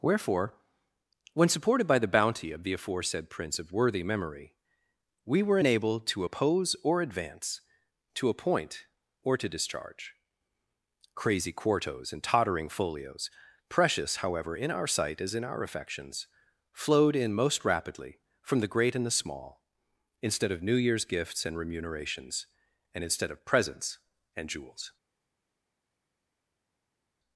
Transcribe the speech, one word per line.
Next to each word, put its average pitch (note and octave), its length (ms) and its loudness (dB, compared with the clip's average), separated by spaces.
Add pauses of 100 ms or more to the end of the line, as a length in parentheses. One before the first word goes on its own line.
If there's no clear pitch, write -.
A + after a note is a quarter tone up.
Wherefore, A2+ 540 2 (760)
when E3 160 6
supported A3+ 360 4
by C#3+ 140 6
the A2+ 80 2
bounty G#2+ 440 2
of D#2 120 -10
the F#2+ 100 -2
aforesaid F2+ 560 -4
prince - 300 -6
of E2+ 120 -10
worthy G2+ 320 2
memory, F2 520 -4 (720)
we E3 180 2
were G3+ 160 4
enabled A2+ 520 4
to F#2 160 -2
oppose E3 640 0
or F3 180 2
advance, F2 600 -6 (520)
to - 140 2
appoint A2 580 -2 (360)
or C3 160 2
to A2 100 -4
discharge; - 680 -8 (1000)
crazy F#2+ 380 2
quartos D#2+ 600 -2
and D2+ 100 -8
tottering F#2+ 460 2
folios, D2 600 -6 (400)
precious - 460 2
however E2 380 -2
in A#2+ 160 -4
our D#3+ 160 -4
sight D#2 360 0
as F#2+ 120 -4
in A#2 100 -4
our - 180 -6
affections, - 640 -10 (460)
flowed D3+ 420 6
in A#2+ 160 2
most B2 320 2
rapidly E2 560 -2 (220)
from C3+ 180 0
the G#2+ 80 0
great A#2 260 2
and B2 120 -2
the A#2 40 -2
small, C#2 540 -6 (560)
instead G#2+ 320 0
of E2+ 100 -4
new A2 140 2
year's A#2+ 300 2
gifts E2+ 400 -4
and E2 100 -4
remunerations, E2 920 -6 (480)
and F2 80 -4
instead E2 300 -2
of - 140 -14
presents - 540 0 (360)
and D#2 140 -8
jewels. - 420 -12 (2500)